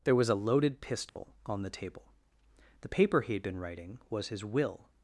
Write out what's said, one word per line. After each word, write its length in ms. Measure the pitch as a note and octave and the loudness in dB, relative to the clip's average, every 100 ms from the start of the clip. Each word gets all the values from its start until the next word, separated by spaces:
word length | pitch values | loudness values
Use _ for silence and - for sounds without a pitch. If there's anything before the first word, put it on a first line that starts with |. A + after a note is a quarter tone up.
There 120 | - | 6
was 140 | B2+ A#2+ | 4 6
a 60 | |
loaded 460 | G2+ G#2+ C3+ D3 C3 | 4 4 4 4 -2
pistol 540 | - A#2+ - - - - | -8 -6 -6 -12 -14 -14
on 160 | - G2+ | -8 -6
the 80 | F#2+ | -6
table. 420 | - F#2 - - _ _ _ _ _ - - | -8 -10 -12 -20 _ _ _ _ _ -20 -16
The 80 | - | -6
paper 340 | - G3+ D#3 | 2 4 4
he 120 | A#2 | 0
had 80 | G2+ | -4
been 160 | G2 F#2 | -4 -6
writing 400 | F2+ F2 F2 A#2+ _ | -8 -10 -14 -16 _
was 180 | G#2+ G2 | -6 -4
his 160 | G#2 | -8
will. 460 | G#2 B2 C3 F2 _ _ | -2 0 -2 -4 _ _